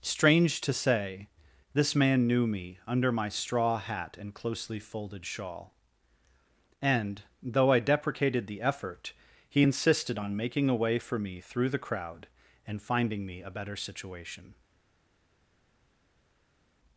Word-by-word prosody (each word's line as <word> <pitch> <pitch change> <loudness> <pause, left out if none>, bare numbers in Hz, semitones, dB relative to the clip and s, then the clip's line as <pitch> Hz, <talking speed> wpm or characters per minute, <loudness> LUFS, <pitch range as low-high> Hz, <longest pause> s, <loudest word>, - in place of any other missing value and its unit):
Strange 155 0 +5
to 140 - 0
say, 105 -6 0 0.5
this 145 0 +3
man 135 -3 +5
knew 120 0 +3
me 90 -4 -6
under 125 +2 +2
my 110 -3 -1
straw 115 +2 0
hat 105 0 -7
and 105 -1 -11
closely 115 -1 -6
folded 105 -3 -10
shawl; - - -9 1.1
and, 110 -7 +1 0.2
though 130 +1 +4
I 125 - +7
deprecated 140 -4 +1
the 105 -2 -9
effort, - - -3 0.3
he 145 - +3
insisted 140 -2 +4
on 100 -1 -4
making 125 +5 0
a 125 - +3
way 115 +1 +1
for 120 0 -5
me 95 -3 -7
through 120 +8 -2
the 140 - -1
crowd, 85 -7 -7 0.4
and 105 -1 -8
finding 110 -3 -1
me 90 -1 -11
a 95 - -12
better 100 +1 -8
situation. 95 -3 -10
115 Hz, 135 wpm, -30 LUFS, 100-130 Hz, 1.1 s, I